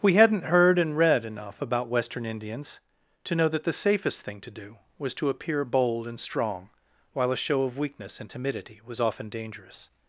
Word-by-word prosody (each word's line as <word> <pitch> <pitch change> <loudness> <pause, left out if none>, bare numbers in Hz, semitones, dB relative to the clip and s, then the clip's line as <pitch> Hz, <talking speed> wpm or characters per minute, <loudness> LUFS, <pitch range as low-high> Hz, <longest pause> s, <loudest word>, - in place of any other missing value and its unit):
We 195 -3 +6
hadn't 215 -3 +7
heard 180 +2 +6
and 155 -3 0
read 160 -8 +4
enough 105 -2 -11
about 120 -3 -2
Western 120 0 -2
Indians 110 +5 -8 0.4
to 170 - -2
know 165 -1 +4
that 155 -1 -3
the 165 - 0
safest 205 -1 +3
thing 105 -1 -10
to 125 - -11
do 105 0 -15 0.2
was 135 -4 -2
to 145 - -1
appear 145 +1 -2
bold 120 -3 0
and 120 -1 -7
strong, 100 -3 -1 0.4
while 125 0 0
a 130 - -1
show 135 +2 +1
of 130 0 -6
weakness 140 -10 -4
and 110 - -11
timidity 120 -2 -7
was 120 -1 -4
often 110 -1 -1
dangerous. 110 0 -11
125 Hz, 195 wpm, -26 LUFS, 110-155 Hz, 0.4 s, hadn't